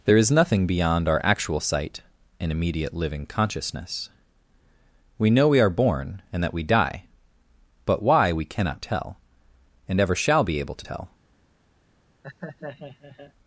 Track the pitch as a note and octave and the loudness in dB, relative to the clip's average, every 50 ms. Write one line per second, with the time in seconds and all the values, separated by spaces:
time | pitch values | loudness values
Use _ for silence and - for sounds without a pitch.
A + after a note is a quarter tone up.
0 | _ - G#2+ A2 A2 G#2+ C#3+ D#3 F3 - - G2 F#2 F2 F#2 F2 E2+ E2 E2 E2+ | _ 6 6 6 6 4 4 2 4 4 2 0 2 2 0 0 2 2 2 2
1 | E2+ D#2+ D#2 - - F#2+ G#2 - - - D#2 D2+ - - D2+ D2 D2+ - - - | 2 2 0 2 2 0 0 0 -2 -4 -4 -4 -2 -2 -4 -4 -4 -6 -10 -18
2 | - _ _ _ _ _ _ _ F2+ E2 D#2 D#2+ E2+ E2+ D#2 D#2+ D2+ - - E2+ | -20 _ _ _ _ _ _ _ -4 -4 -2 -2 -2 -2 -2 -2 -6 -6 -4 -6
3 | E2 D2+ D2 D2 C#2+ - - - A2 G2+ - - - - - - F2 - - - | -6 -4 -6 -8 -10 -8 -2 -2 -2 -2 -2 -8 -8 -8 -10 -10 -12 -12 -12 -14
4 | - - _ _ _ _ _ _ _ _ _ _ _ _ _ _ _ _ _ _ | -14 -16 _ _ _ _ _ _ _ _ _ _ _ _ _ _ _ _ _ _
5 | _ _ _ - G#2+ A2 A2+ C3 C#3+ D3+ C#3+ C3 A2+ G2 E2+ A#2 B2+ B2 D#2+ C2+ | _ _ _ 0 2 4 4 6 4 6 6 6 4 4 4 2 2 2 2 0
6 | C#2 - - G2 - _ - F2 F2 - - E2+ D#2+ D#2 A2 A2+ E2+ - - - | -4 -8 -10 -14 -14 _ -4 -2 -2 -2 -2 -4 0 2 2 2 2 0 -4 -12
7 | - _ _ _ _ _ _ _ _ _ _ _ _ _ _ _ _ - F#2 - | -18 _ _ _ _ _ _ _ _ _ _ _ _ _ _ _ _ -2 -2 0
8 | G2+ A#2+ D#3 D3+ A2 F2+ E2 D#2+ D#2 - - - G2 D#2+ C2+ - - - A2+ D#2 | 2 2 4 4 4 2 0 -2 -4 -6 -4 -4 -4 -4 -4 -8 -8 -6 -6 -6
9 | - - - _ _ _ _ _ _ _ _ _ _ _ _ _ _ - F#2 F#2+ | -6 -10 -16 _ _ _ _ _ _ _ _ _ _ _ _ _ _ -2 0 0
10 | G2+ F2 F2+ - - - D3+ D#3 A#2 - D#2 D2 C#2 C2+ - - - - - - | 2 2 0 0 0 2 2 2 2 0 -2 -2 -4 -6 -10 -14 -12 -12 -12 -12
11 | - - _ _ _ _ _ _ _ _ _ _ _ _ _ _ _ _ _ _ | -12 -16 _ _ _ _ _ _ _ _ _ _ _ _ _ _ _ _ _ _
12 | _ _ _ _ _ E3 - _ F3 D#3 D3 _ D#3+ D3 C3+ _ D3+ C#3 C3+ _ | _ _ _ _ _ -20 -16 _ -16 -16 -16 _ -16 -16 -14 _ -18 -20 -20 _
13 | C#3+ C#3+ C3 - C#3+ C#3+ _ _ _ | -20 -20 -20 -20 -20 -20 _ _ _